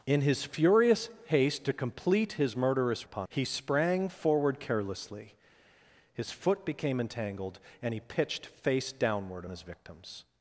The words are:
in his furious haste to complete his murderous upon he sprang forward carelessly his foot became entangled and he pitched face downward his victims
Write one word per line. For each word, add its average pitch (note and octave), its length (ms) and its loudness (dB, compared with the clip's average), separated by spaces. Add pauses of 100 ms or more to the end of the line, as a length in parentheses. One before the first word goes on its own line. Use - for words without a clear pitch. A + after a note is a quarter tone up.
in C#3+ 140 4
his C#3 220 2
furious G#3+ 680 4 (180)
haste C#3+ 380 2
to C#3 80 0
complete F#3+ 600 0
his B2 240 -2
murderous B2+ 500 0
upon - 260 -8
he C3+ 160 -2
sprang E3+ 640 0
forward D3 520 2
carelessly G#2+ 760 -4 (800)
his - 160 -6
foot G3 340 -2
became C#3 360 -2
entangled G2+ 580 -6 (220)
and A#2 120 -4
he A2 80 -6
pitched - 460 -4
face - 460 -2
downward G2 560 -2
his F2+ 120 -10
victims F2 640 -16 (160)